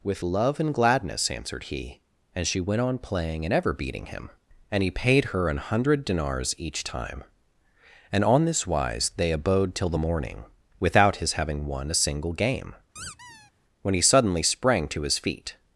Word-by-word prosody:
"With 100 -2 -4
love 110 - 0
and 155 -2 -1
gladness," 120 +2 +2
answered - - -8
he - - -10 0.4
and 85 -3 -2
she 95 - 0
went 105 +5 -1
on 125 0 -1
playing 80 -6 -5
and - - -3
ever - - +1
beating - - -8
him - - -13 0.4
and 100 -1 +1
he 90 -2 0
paid 130 +1 +4
her 90 -6 -1
an 70 - -3
hundred 140 - 0
dinars 70 -9 -2
each - - -6
time; - - -9 0.8
and 100 +1 +1
on 135 +9 +5
this 165 -1 +1
wise 70 -7 -1
they 85 -1 +1
abode 95 +4 0
till 90 - -2
the 85 - -2
morning, 80 -2 -4 0.3
without 100 -2 +5
his 80 -2 -1
having 75 -2 -4
won 70 +1 -7
a 85 - 0
single 75 +3 +1
game, 80 - -3 1.1
when 100 -1 -1
he 90 - +1
suddenly 90 -3 +6
sprang - - +2
to - - -6
his 70 - +2
feet. - - -7
90 Hz, 180 wpm, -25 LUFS, 80-110 Hz, 1.1 s, suddenly